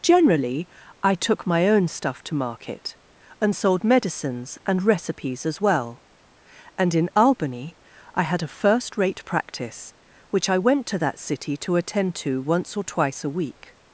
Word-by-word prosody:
Generally 170 - +5 0.4
I 195 0 +5
took 220 +5 0
my 175 0 +3
own 205 -4 +5
stuff 140 -4 -5
to 155 - -6
market, 120 -5 -6 0.4
and 210 -2 +2
sold 185 -3 +2
medicines 160 - +1
and 185 -1 +1
recipes 160 - -1
as 160 +3 -3
well, 145 - +1 0.7
and 180 -2 +1
in 165 +2 +2
Albany 160 - +2 0.4
I 185 - +3
had 175 +1 -1
a 155 -4 -8
first 220 +4 +2
rate 190 -1 0
practice - - -5 0.4
which 195 -2 +1
I 185 -1 +3
went 255 +6 +3
to 195 - -2
that 165 - -2
city 145 0 -4
to 175 +2 -1
attend 185 +1 0
to 130 -3 -2
once 170 +8 -1
or 200 - -2
twice 155 -5 -1
a 145 - -2
week. 155 -3 -7
175 Hz, 165 wpm, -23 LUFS, 150-200 Hz, 0.7 s, Generally